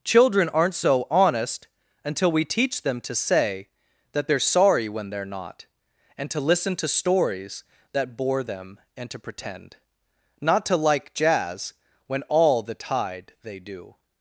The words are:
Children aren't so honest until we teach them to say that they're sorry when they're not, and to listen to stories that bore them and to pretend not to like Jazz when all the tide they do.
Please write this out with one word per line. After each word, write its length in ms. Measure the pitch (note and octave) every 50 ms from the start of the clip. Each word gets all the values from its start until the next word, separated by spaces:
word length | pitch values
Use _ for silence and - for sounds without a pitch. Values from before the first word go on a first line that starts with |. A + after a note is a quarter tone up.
| _
Children 460 | - - A#3 B3+ B3+ G3 G3 F3 D#3+
aren't 260 | - D#3 E3+ F#3+ F3
so 320 | - - D#3+ C3+ B2+ - _
honest 580 | D3+ F3+ G3 F3 C3 A2+ A#2 - - - - _ _ _ _ _ _ _ _
until 280 | D3 D3+ - F#3+ F3
we 140 | D#3+ D#3+ D#3+
teach 360 | _ - A3 B3 C4 - -
them 200 | _ C#3+ B2 A#2+
to 140 | - - A#2+
say 520 | - - - F#3 D#3+ B2 G#2 G2 F#2+ G2 _ _ _ _ _ _ _ _ _
that 180 | _ D3 C#3 -
they're 120 | D3 C3
sorry 480 | - - - F3+ F#3+ G3+ F3 B2+ A2+ G#2+
when 220 | G#2 A2 G#2 G2
they're 160 | G#2 G2+ G2
not, 400 | G2 G2 F#2+ F2+ E2+ - - - _ _ _ _ _ _ _ _ _ _
and 140 | - C#3 D#3+
to 100 | - D#3
listen 360 | C3+ D3 F3 F3 - G3 F#3
to 120 | - - D3
stories 760 | - - - F3+ F#3 F#3+ E3 A#2+ G2 F#2 F#2+ G2+ - - _ _ _ _ _ _
that 240 | - C#3 C3 B2+ A#2+
bore 280 | A2+ C3 C3 C3+ C3+
them 360 | B2+ A2+ G2+ F#2+ F#2 F#2+ G2 _ _ _ _
and 140 | B2 B2 A#2+
to 80 | - A2+
pretend 580 | - A#2 G#2+ - - A2 F#2+ F#2 F#2 F#2+ - _ _ _ _ _ _ _ _ _ _ _ _ _
not 240 | C#3+ D#3 F3 G#3+ G#3
to 100 | - F#3+
like 360 | D#3 D#3 D#3 D3+ C#3 - -
Jazz 600 | _ - D#3 D#3+ D#3+ B2+ F#2 F2 F2+ G2+ - - _ _ _ _ _ _ _
when 160 | - C3 C#3
all 400 | C3+ _ D3 D#3+ E3 D3+ C3 A#2
the 120 | G#2+ A2 A2
tide 580 | _ - - C#3 B2 G#2+ F#2+ F#2 F#2 F2+ - _ _
they 160 | _ A2 G2+ F#2+
do. 360 | F2+ G#2 G2 F2+ F2+ G2+ G#2 _ _ _ _ _